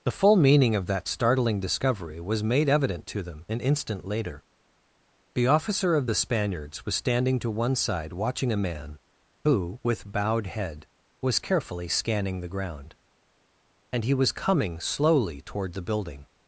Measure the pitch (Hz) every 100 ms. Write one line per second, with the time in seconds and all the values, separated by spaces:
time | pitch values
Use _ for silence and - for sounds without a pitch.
0 | - - 202 214 139 143 123 107 90 95
1 | - - 117 127 117 101 92 - 135 104
2 | 82 80 85 110 110 127 147 147 135 85
3 | - 104 87 78 - 113 127 147 - 98
4 | 95 107 95 71 _ _ _ _ _ _
5 | _ _ _ - 123 156 - 196 180 156
6 | 120 107 - 113 104 87 73 - - -
7 | - 120 127 127 120 107 120 131 - 87
8 | 78 85 113 - 127 104 95 78 76 76
9 | _ _ _ _ 151 113 87 107 120 113
10 | 104 104 104 113 95 107 92 76 - _
11 | _ _ 127 - - 185 - 87 87 -
12 | - 107 95 92 87 98 95 73 71 -
13 | _ _ _ _ _ _ _ _ _ 120
14 | 110 135 127 - - 175 98 85 - -
15 | 151 156 95 71 - 104 95 95 87 110
16 | 90 71 71 _